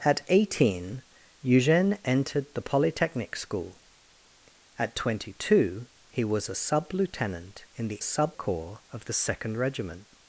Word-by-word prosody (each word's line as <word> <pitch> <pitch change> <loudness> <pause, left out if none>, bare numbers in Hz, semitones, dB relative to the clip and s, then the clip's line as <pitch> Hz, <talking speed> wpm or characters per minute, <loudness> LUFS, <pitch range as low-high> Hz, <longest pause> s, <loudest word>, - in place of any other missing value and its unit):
At 145 -1 +3
eighteen 130 - +3 0.4
Eugène 160 +11 +5
entered 135 +2 0
the - - -3
Polytechnic 140 -12 0
School. - - -7 1.0
At - - -2
twenty 110 -3 -3
two 120 - +2 0.2
he 125 - -2
was 105 -1 -1
a 95 - -7
sub 150 - 0
lieutenant 100 - -4
in 115 - -5
the 105 -1 -8
sub 150 +1 0
corps 85 - -6
of - - -12
the - - -7
second 110 0 +1
regiment. 105 -8 -4
125 Hz, 135 wpm, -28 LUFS, 100-150 Hz, 1.0 s, Eugène